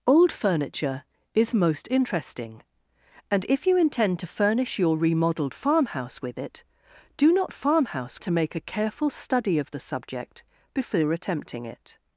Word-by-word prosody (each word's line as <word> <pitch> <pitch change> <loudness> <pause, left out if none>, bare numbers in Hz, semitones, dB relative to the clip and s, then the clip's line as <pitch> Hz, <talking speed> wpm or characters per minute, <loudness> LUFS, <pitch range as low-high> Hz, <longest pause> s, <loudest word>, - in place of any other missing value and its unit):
Old 325 +6 +8
furniture 145 - -1 0.3
is 225 +2 +3
most 170 -8 +2
interesting, 160 - -2 0.7
and 200 -2 +1
if 275 +8 +1
you 370 0 +6
intend 235 - +3
to 175 - -6
furnish 220 +7 +1
your 165 -3 +3
remodeled 165 -2 +1
farmhouse 275 - 0
with 125 -1 -7
it, - - -9 0.5
do 305 +2 +7
not 375 +1 +1
farmhouse 265 - 0
to 185 - -5
make 165 -1 0
a 165 - -6
careful 215 +8 -1
study 225 - 0
of 145 - -4
the - - -8
subject - - -8 0.3
before 175 - 0
attempting 165 -9 -4
it. 115 - -13
185 Hz, 150 wpm, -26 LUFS, 155-260 Hz, 0.7 s, Old